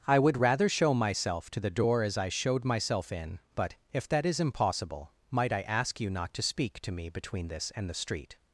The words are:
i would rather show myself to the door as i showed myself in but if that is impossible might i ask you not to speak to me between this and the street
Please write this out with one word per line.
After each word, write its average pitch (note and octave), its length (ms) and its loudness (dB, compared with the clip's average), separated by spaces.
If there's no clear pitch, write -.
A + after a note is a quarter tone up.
i C#3 120 8
would C#3 180 4
rather B2+ 320 4
show D#3 260 4
myself G2+ 560 0
to - 100 -4
the G2+ 100 -2
door A#2 320 2
as G#2 140 -2
i F#2+ 140 0
showed B2+ 340 0
myself A2+ 480 -2
in E2+ 280 -8
but F#2+ 220 -2
if - 160 -4
that D3+ 160 0
is C#3 160 0
impossible F2+ 720 -2
might B2 220 2
i G2 100 2
ask A2 380 -2
you G#2+ 100 -2
not F2+ 240 -4
to - 80 -6
speak - 380 -4
to - 120 -6
me E2+ 180 -6
between F2 380 -6
this D#2+ 280 -8
and G2+ 120 -4
the E2+ 60 -6
street - 420 -8